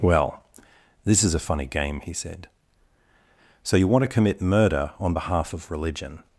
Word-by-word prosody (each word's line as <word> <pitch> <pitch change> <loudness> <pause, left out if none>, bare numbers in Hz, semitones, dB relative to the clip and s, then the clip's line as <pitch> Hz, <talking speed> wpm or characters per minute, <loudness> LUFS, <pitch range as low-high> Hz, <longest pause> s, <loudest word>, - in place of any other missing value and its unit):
"Well, 85 -2 +2 0.6
this 110 0 +6
is 95 -5 +2
a - - 0
funny 75 -7 -4
game," 70 +1 -4
he - - -11
said. - - -8 1.1
"So - - +2
you 95 0 +4
want 130 +5 +5
to 135 - +2
commit 105 -5 +1
murder 100 +2 +2
on 90 - -1
behalf 80 0 -2
of 85 - -11
religion. 80 -2 -7
90 Hz, 170 wpm, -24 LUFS, 80-100 Hz, 1.1 s, this